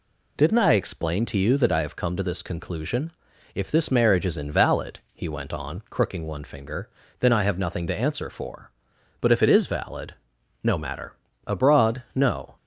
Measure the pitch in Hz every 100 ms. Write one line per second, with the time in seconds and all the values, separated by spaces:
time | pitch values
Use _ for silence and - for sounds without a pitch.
0 | _ _ _ - 160 226 190 107 - -
1 | 80 90 117 98 98 139 120 80 78 -
2 | 87 90 92 90 - 85 - 82 78 123
3 | 165 _ _ _ _ - 95 131 - 127
4 | 117 92 90 80 73 76 123 113 - -
5 | _ _ 82 71 71 76 69 90 - -
6 | 117 87 80 73 73 71 69 78 107 _
7 | _ _ 123 113 98 90 87 92 85 87
8 | 131 - 69 - 65 - - _ _ _
9 | _ _ 117 117 110 196 175 80 - 71
10 | 80 - _ _ _ _ 113 87 71 69
11 | - _ _ _ - 95 131 147 113 127
12 | - 131 135 71 - -